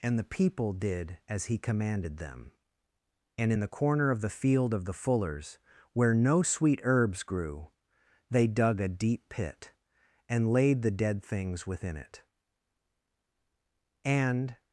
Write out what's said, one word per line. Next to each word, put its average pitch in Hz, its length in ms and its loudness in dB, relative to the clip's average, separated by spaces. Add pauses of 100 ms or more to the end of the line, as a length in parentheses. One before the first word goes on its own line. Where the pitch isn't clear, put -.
And 120 140 0
the 110 60 0
people 127 500 0
did 90 440 -4 (120)
as 104 160 -4
he 117 120 -2
commanded 107 600 -2
them, 64 360 -14 (840)
and 113 160 2
in 110 80 2
the 104 80 -2
corner 147 440 2
of 113 100 -2
the 104 80 -2
Field 131 440 2
of 95 120 -2
the 92 80 -6
Fullers, 87 680 -2 (320)
where 120 220 4
no 131 280 4
sweet 156 420 2
herbs 120 400 2
grew, 78 480 -6 (600)
they 120 160 4
dug 113 320 2
a 98 80 -2
deep 110 400 -2
pit, - 460 -8 (560)
and 117 240 2
laid 131 300 4
the 113 80 2
dead 104 340 -2
things 95 420 -6
within 90 300 -6
it. - 240 -16 (1800)
And 131 500 0 (180)